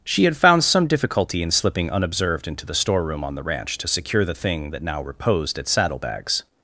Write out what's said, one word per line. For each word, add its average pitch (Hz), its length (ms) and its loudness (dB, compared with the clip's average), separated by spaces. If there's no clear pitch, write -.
She - 200 2
had 170 120 4
found 170 280 6
some 175 240 4
difficulty 98 560 0
in 82 80 -2
slipping 90 400 0
unobserved 87 560 0
into 76 180 -8
the 80 80 -8
storeroom 80 500 -2
on 71 120 -6
the 69 80 -8
ranch 69 360 -6
to - 100 -8
secure 104 360 0
the 85 100 -2
thing 78 360 -2
that 71 120 -8
now 76 200 -4
reposed 76 560 -2
at 69 100 -6
saddlebags. 65 760 -2